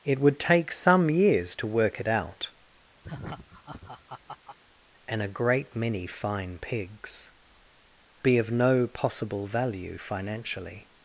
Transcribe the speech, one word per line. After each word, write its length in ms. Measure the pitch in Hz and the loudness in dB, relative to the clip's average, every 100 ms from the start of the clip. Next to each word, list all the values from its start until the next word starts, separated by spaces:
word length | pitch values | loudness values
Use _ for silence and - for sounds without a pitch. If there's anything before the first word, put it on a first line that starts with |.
It 160 | - 135 | 0 4
would 200 | 143 139 | 4 4
take 320 | - 175 160 | 4 4 4
some 380 | - - 185 165 | 4 6 6 6
years 460 | 160 202 107 87 - | 4 4 4 0 -6
to 100 | 113 | 0
work 320 | 110 110 - | 2 2 0
it 80 | 110 | 0
out, 420 | 110 85 - - _ _ _ _ _ - 143 - - - - - - - 120 _ 127 - - - - _ _ _ _ - | 0 -2 -10 -12 _ _ _ _ _ -14 -12 -10 -12 -16 -20 -16 -16 -16 -20 _ -20 -18 -20 -20 -20 _ _ _ _ -6
and 140 | 113 | -4
a 80 | 101 | -4
great 460 | 98 120 131 139 | 0 2 2 0
many 320 | 113 117 104 92 | -4 -2 -4 -6
fine 500 | - 104 101 92 85 | -6 -4 -4 -6 -10
pigs, 760 | - 117 92 107 - - - _ _ _ _ _ _ _ _ _ | -8 -6 -8 -12 -10 -10 -10 _ _ _ _ _ _ _ _ _
be 160 | 131 120 | 2 2
of 140 | 107 | 2
no 340 | 117 123 131 120 | 2 4 4 2
possible 600 | - 127 - 107 104 101 | 0 -2 -2 -4 -6 -4
value 520 | 117 127 98 87 87 | -2 -2 -4 -10 -12
financially. 920 | - 101 98 110 113 - 90 98 - _ | -8 -6 -6 -8 -8 -10 -10 -14 -20 _